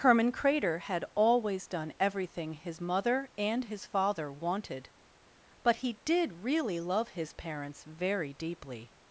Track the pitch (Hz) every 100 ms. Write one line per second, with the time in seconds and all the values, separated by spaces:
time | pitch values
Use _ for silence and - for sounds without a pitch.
0 | 269 233 233 - 277 302 202 165 - 175
1 | - - 220 247 214 190 - 170 156 -
2 | 196 196 180 - 160 156 175 160 175 185
3 | 233 262 277 - 208 240 233 208 - 202
4 | 196 196 147 143 170 196 - 135 - -
5 | - - - - - - 240 226 254 220
6 | - 349 302 170 214 320 254 170 170 190
7 | 233 - 156 - 170 151 143 143 151 160
8 | 185 202 147 139 160 170 139 120 117 -
9 | -